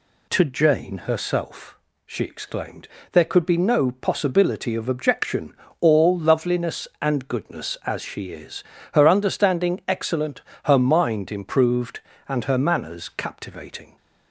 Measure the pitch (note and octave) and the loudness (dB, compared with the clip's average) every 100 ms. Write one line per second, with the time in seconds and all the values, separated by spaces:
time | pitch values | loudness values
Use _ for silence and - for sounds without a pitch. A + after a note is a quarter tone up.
0 | _ _ _ - D#3 B2+ D3+ A#2 - F#2+ | _ _ _ 0 0 2 2 2 -4 -8
1 | - A#2 - B2 - - - _ _ _ | -4 -4 -2 -4 -4 -14 -20 _ _ _
2 | _ - A2+ - - G#2 D#2+ D#2+ - - | _ -6 -6 -6 -10 -8 -8 -14 -20 -20
3 | - F3 E3 F3+ D#3+ E3+ F#3+ A#3 C3 B2+ | 0 2 4 0 0 0 2 2 0 -2
4 | - - C3+ C#3+ F3 G#2+ - A2+ A2+ C3 | -4 -2 0 2 2 0 -4 -4 -4 -2
5 | - - - - D#2+ _ - _ E3 D#3 | 0 -2 -4 -4 -6 _ -20 _ 4 6
6 | E3 F3+ D#3 D#3+ F3 F3 E3+ - - _ | 4 2 2 2 2 -2 -2 -6 -12 _
7 | D3+ D3 - A#2+ - E2 - - - G#2 | -2 -2 -2 -6 -6 -12 -10 -8 -6 -6
8 | - - F#2 D#2+ D#2+ - - - - D#3 | -6 -8 -8 -10 -12 -16 -18 -20 0 4
9 | D3 G3 F#3+ - G3 F3 F3 F3 - F#3 | 6 6 0 2 2 2 0 -2 -4 -6
10 | - D#3 D3+ - - - - C#3 B2+ D#3+ | -4 -4 -4 -8 -20 -6 2 4 6 4
11 | C#3+ A2 F#2+ G2+ G2 C#3 B2 B2 A#2+ - | 2 -2 -4 -8 -2 2 2 2 -4 -12
12 | _ - - C3 A#2 B2+ D3+ C#3 E2 E2+ | _ -20 -6 -4 0 0 0 -2 -4 -12
13 | - - - - G#2 E2 D2+ - D#2 _ | -12 -10 -10 -10 -14 -14 -14 -16 -20 _
14 | _ _ _ | _ _ _